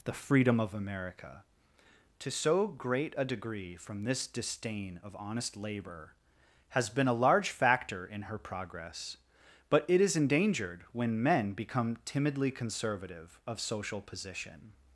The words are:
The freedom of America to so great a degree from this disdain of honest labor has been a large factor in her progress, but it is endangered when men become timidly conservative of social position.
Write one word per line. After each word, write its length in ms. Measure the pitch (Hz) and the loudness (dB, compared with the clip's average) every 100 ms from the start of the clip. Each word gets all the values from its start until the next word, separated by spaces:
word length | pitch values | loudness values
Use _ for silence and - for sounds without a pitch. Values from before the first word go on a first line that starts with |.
The 80 | - | -6
freedom 460 | - - 139 127 117 | -8 4 6 8 4
of 140 | 110 | 2
America 680 | 104 98 98 92 - 69 69 _ _ _ _ _ _ _ _ | -4 -6 -6 -8 -10 -18 -18 _ _ _ _ _ _ _ _
to 100 | 139 | -8
so 360 | - 156 175 208 | 0 4 4 2
great 460 | 135 127 127 156 - | -2 0 0 0 -2
a 80 | |
degree 500 | 131 120 113 107 92 | -2 -2 -6 -8 -8
from 280 | 87 - 101 | -12 -10 -4
this 220 | 104 127 | -2 -2
disdain 760 | - 120 - - 117 104 98 87 | -2 -6 -6 -6 -8 -6 -8 -10
of 120 | 104 | -14
honest 400 | 95 104 113 120 | -12 -6 -4 -6
labor 580 | 101 107 104 95 85 76 _ _ _ _ _ _ | -6 -6 -6 -8 -14 -16 _ _ _ _ _ _
has 200 | 131 107 | 0 0
been 180 | 117 135 | 2 2
a 60 | |
large 360 | 117 127 185 185 | 6 6 6 2
factor 560 | - 127 127 - 95 | 2 4 4 2 -10
in 180 | 92 104 | -10 -10
her 140 | 98 110 | -8 -10
progress, 800 | - 92 90 87 82 - - - _ _ - - _ | -8 -8 -8 -10 -12 -12 -12 -14 _ _ -20 -20 _
but 160 | 151 - | 2 6
it 140 | 180 | 4
is 140 | 196 | 6
endangered 680 | 160 139 143 208 147 92 87 - | 4 4 4 4 2 -4 -10 -10
when 300 | 117 117 110 | -4 -2 2
men 320 | 131 165 101 | 4 2 2
become 440 | 98 110 131 113 117 | -4 -2 0 0 -4
timidly 440 | - 143 143 139 135 | -4 0 0 0 -2
conservative 920 | 127 117 - 110 104 92 85 82 - | -2 -6 -4 -4 -4 -8 -14 -16 -16
of 140 | - 110 | -12 -8
social 420 | - 107 101 104 | -6 -6 -6 -8
position. 720 | - 90 95 90 - 73 110 - _ | -10 -12 -10 -10 -12 -16 -20 -20 _